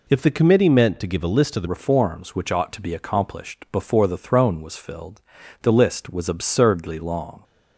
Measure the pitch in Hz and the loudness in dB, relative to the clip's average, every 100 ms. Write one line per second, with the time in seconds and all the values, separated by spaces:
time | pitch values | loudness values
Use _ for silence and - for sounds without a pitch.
0 | _ 135 160 - 165 196 190 127 117 - | _ 0 0 4 4 6 6 6 4 0
1 | 92 87 85 113 147 110 85 87 - 135 | -4 -4 0 0 0 -2 -6 -6 0 2
2 | 95 80 - 92 - 90 80 - 95 82 | 0 -4 -8 -8 -4 -4 -4 -8 -10 -10
3 | - 101 95 - - - - 101 - 113 | -4 -4 -4 -10 -16 -20 -8 -8 0 2
4 | 101 90 - 123 127 82 78 - - 82 | 2 -2 0 2 2 -2 -10 -16 -14 -14
5 | 82 104 _ - - - 120 113 110 - | -14 -18 _ -20 -20 -4 2 4 4 0
6 | - 87 85 85 - - 117 90 85 80 | -10 -6 -6 -6 -4 2 2 2 -6 -10
7 | 82 85 - - _ _ _ | -6 -8 -8 -16 _ _ _